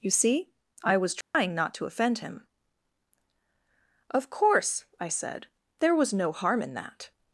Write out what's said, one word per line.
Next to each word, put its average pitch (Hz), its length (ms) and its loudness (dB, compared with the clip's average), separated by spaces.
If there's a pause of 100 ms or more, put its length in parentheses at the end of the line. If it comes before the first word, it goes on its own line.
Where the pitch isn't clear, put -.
You 202 80 -2
see, 254 400 2 (340)
I 190 140 4
was 185 160 0
trying - 400 -2
not 165 220 -2
to - 100 -6
offend 233 400 -2
him." - 220 -14 (1600)
"Of 262 200 0
course," - 560 2 (120)
I 170 120 -6
said, - 380 -8 (320)
"there 330 140 4
was 294 200 2
no 180 180 0
harm 226 300 0
in 135 100 -8
that. - 380 -12 (240)